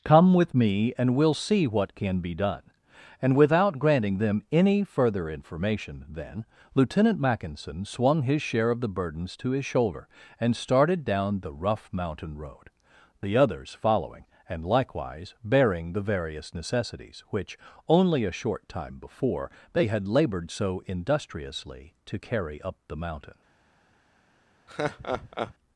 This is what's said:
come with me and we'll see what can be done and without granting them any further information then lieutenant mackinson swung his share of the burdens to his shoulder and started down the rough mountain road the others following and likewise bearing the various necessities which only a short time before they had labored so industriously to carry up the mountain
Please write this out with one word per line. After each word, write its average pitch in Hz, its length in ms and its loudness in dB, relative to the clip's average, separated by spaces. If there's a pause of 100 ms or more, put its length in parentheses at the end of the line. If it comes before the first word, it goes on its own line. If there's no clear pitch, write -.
come 175 300 8
with 175 220 2
me 110 420 2
and 123 180 2
we'll 151 200 4
see 196 320 0
what 101 260 0
can 92 280 -2
be 87 120 -6
done 95 300 -2 (580)
and 131 160 4
without 160 400 4
granting 123 400 2
them 104 240 2 (100)
any 196 320 4
further 104 460 0
information 78 800 -6
then 78 360 -10 (280)
lieutenant 190 460 4
mackinson 92 640 -2
swung 135 380 0
his 143 180 0
share 117 300 0
of 120 100 -2
the 120 80 -2
burdens 90 480 -6
to 127 140 -4
his 135 120 -2
shoulder 113 440 0 (320)
and 117 160 2
started 147 500 2
down 98 360 0
the 85 120 -10
rough 95 400 -4
mountain 85 420 -6
road 73 360 -14 (500)
the 101 160 0
others 90 380 2
following 107 500 -2 (240)
and 82 160 -6
likewise 82 760 -4
bearing 101 500 2
the 101 80 -4
various 85 540 -4
necessities - 720 -6
which - 300 -6 (280)
only 165 380 4
a 90 60 0
short - 360 -6
time 67 300 -10
before 71 540 -6 (220)
they 165 120 0
had 104 220 -2
labored 101 420 0
so 95 380 -4
industriously 80 1040 -6 (140)
to - 100 -8
carry 82 460 -6
up 92 160 -8 (100)
the 80 80 -12
mountain 78 400 -10 (2500)